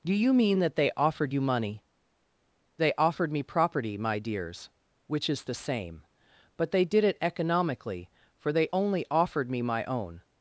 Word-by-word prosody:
Do 180 +4 0
you 230 +6 +4
mean 210 -6 +5
that 165 -5 +1
they 150 - +3
offered 150 -1 +1
you 140 -1 0
money?" 110 -6 -1 0.9
"They 160 -2 +3
offered 160 +1 +2
me 145 -2 -2
property, 145 - 0
my 110 0 -1
dears, 100 -6 -7 0.4
which 150 +1 -1
is 145 - -2
the 125 - -6
same. 105 - -6 0.5
But 165 - -2
they 185 -1 +4
did 215 +5 +3
it 200 -3 +3
economically, 165 - -1 0.3
for 150 0 -2
they 160 -1 +3
only 190 -1 0
offered 155 -4 +1
me 125 -1 -2
my 115 -1 -1
own. 100 -10 -6
150 Hz, 175 wpm, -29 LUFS, 115-170 Hz, 0.9 s, mean